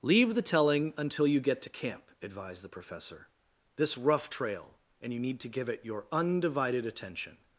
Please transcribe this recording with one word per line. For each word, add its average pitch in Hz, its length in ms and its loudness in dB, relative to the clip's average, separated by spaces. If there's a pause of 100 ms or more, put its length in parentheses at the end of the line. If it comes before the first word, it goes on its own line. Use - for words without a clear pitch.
"Leave 226 300 6
the 233 80 2
telling 147 540 4
until 147 300 2
you 143 140 4
get 127 200 0
to - 80 -4
camp," - 440 -8 (100)
advised 95 400 -10
the 95 80 -16
Professor. 82 600 -10 (480)
"This 147 200 2
rough 139 320 2
trail, 101 480 -4 (260)
and 120 120 -6
you 120 80 -4
need 127 200 -4
to 123 80 -6
give 123 200 -4
it 113 160 -6
your 107 260 -8
undivided 156 760 0
attention." 92 520 -8 (220)